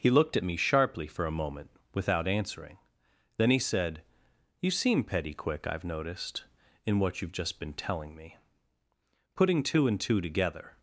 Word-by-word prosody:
He 125 - +6
looked 150 +5 +5
at - - +2
me 90 -1 -2
sharply 105 - +3
for 80 +3 -4
a 80 - -2
moment 75 -2 -6 0.2
without 95 -4 +1
answering, 100 +1 -3 0.6
then 115 +2 +5
he 130 - +6
said: 85 -10 -1 0.6
"You 185 - +2
seem 220 +6 +3
petty 80 -5 -3
quick, - - -5
I've - - -4
noticed, 85 +1 -6 0.4
in 100 -2 +2
what 95 -2 0
you've 90 -2 -7
just 90 -2 -4
been 75 -3 -8
telling 75 -1 -5
me 80 +1 -18 1.0
putting 185 -5 +5
two 145 +1 +4
and 105 -5 0
two 110 -5 +2
together. 85 -3 -2
90 Hz, 170 wpm, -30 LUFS, 80-125 Hz, 1.0 s, He